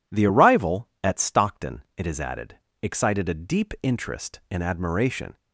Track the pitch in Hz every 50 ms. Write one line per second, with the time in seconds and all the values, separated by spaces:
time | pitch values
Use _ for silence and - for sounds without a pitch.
0 | _ _ 110 107 104 101 98 120 175 240 262 185 104 80 87 104 120 _ _ _
1 | - 95 92 - - - _ 117 101 101 _ _ - 67 60 - _ _ _ -
2 | 87 85 76 67 71 64 64 57 58 - - _ _ _ _ _ - 104 - -
3 | - 110 104 101 92 87 85 78 85 95 165 202 220 _ - - - 131 123 -
4 | - - 58 - - - - - _ _ 98 87 87 87 90 82 90 85 82 92
5 | 120 131 - - - 50 50 _ _ _